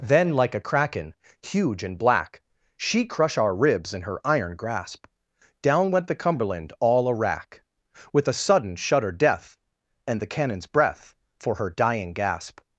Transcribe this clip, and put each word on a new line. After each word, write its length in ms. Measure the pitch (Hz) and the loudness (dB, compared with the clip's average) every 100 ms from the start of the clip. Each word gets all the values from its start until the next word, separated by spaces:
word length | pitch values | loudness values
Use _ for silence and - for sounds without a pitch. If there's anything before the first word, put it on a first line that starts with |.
Then, 300 | 120 147 180 | 4 4 4
like 220 | 139 123 | 2 0
a 40 | 104 | -2
kraken 540 | - 143 147 95 80 - _ _ | -2 0 0 -4 -10 -14 _ _
huge 400 | - 196 170 98 | -6 -2 -2 -2
and 120 | 95 | -8
black, 460 | 90 117 110 78 - _ _ _ | 2 4 4 0 -16 _ _ _
She 300 | _ - 226 | _ -2 -2
crush 320 | 240 - 156 - | -2 0 0 2
our 160 | 107 | 0
ribs 400 | 92 143 95 85 | 2 2 2 -4
in 80 | 95 | -10
her 180 | 90 92 | -8 -6
iron 320 | 139 151 87 87 | -2 0 -2 -6
grasp! 500 | 110 107 87 - - _ _ _ _ _ | -6 -6 -8 -18 -20 _ _ _ _ _
Down 300 | 143 151 190 | 2 2 2
went 160 | 185 175 | 0 -2
the 80 | 160 | -2
Cumberland 560 | 175 151 104 87 78 - | 0 0 -2 -4 -8 -2
all 300 | 117 123 123 | 2 4 2
a 40 | |
wrack, 500 | 113 107 78 - - _ _ _ - - | 0 -2 -2 -8 -20 _ _ _ -20 -2
With 160 | 143 143 | 0 0
a 40 | |
sudden 440 | 123 - 190 104 87 | -2 2 2 2 -8
shudder 340 | - 143 104 | 0 0 0
death, 460 | 87 147 92 - _ _ _ _ _ - | 2 2 2 -6 _ _ _ _ _ -6
And 140 | 113 | -6
the 40 | 107 | -4
cannon's 420 | - 139 95 - | -4 -4 -4 0
breath 480 | 147 143 - - _ _ _ | 2 2 -2 -20 _ _ _
For 140 | 127 107 | -4 -2
her 140 | 98 | -4
dying 440 | 85 117 117 90 | 0 0 0 -6
gasp. 480 | 85 101 87 - - _ | -4 -2 -2 -10 -20 _